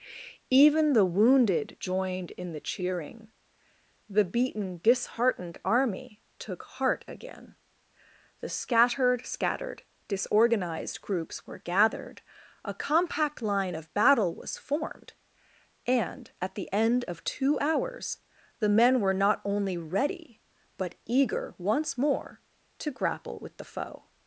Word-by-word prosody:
Even 300 +3 +6
the 215 -6 +6
wounded 215 +2 +3
joined 185 -1 -3
in 180 -1 -7
the 155 - -6
cheering. 185 +6 -5 0.8
The 205 0 +3
beaten, 205 -4 -2
disheartened 235 -6 +1
army 230 -3 0 0.2
took - - -8
heart - - -1
again, - - -13 0.8
the - - -7
scattered 250 +1 +2
scattered, - - -3 0.2
disorganized 200 -3 +1
groups 175 -5 -4
were - - -10
gathered, 200 +5 +1 0.4
a - - -5
compact 305 -3 0
line 195 -5 0
of 160 0 -9
battle 205 -6 +4
was - - -6
formed, 300 +3 -5 0.7
and 240 -8 -1
at 185 - -4
the 195 - -7
end 230 +4 +2
of 175 -2 -8
two 280 +2 +1
hours 320 +12 -1 0.4
the 210 - +2
men 240 +5 +5
were 190 -2 +2
not 200 +2 +2
only 200 -2 -1
ready 235 - -3 0.4
but 180 -2 -4
eager 255 +1 0
once 255 - -1
more 285 +3 -1 0.4
to 300 - -4
grapple 260 - -4
with - - -12
the - - -10
foe. - - -9
215 Hz, 125 wpm, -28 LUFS, 185-255 Hz, 0.8 s, Even